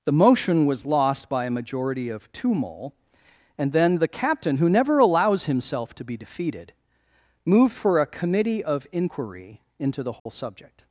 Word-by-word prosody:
The 150 - 0
motion 175 - +5
was 140 -2 -1
lost 135 -2 +1
by 130 -2 -2
a 125 - -4
majority 130 +1 -4
of 110 0 -11
two; 245 -3 -1
mole 140 -6 -7 0.6
and 140 -1 -2
then 170 +2 +4
the 165 - +2
captain, 250 - -1
who 170 +3 +3
never 265 +10 +3
allows 195 -3 +4
himself 125 -4 -3
to - - -12
be 120 -1 -9
defeated, 115 - -9 0.7
moved 225 +8 +5
for 185 -6 +2
a 150 - +2
committee 205 +7 -1
of 145 -2 -3
inquiry 110 - -7 0.2
into 135 -1 -3
the 125 -2 -6
whole - - -15
subject. - - -12
150 Hz, 170 wpm, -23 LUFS, 130-180 Hz, 0.7 s, motion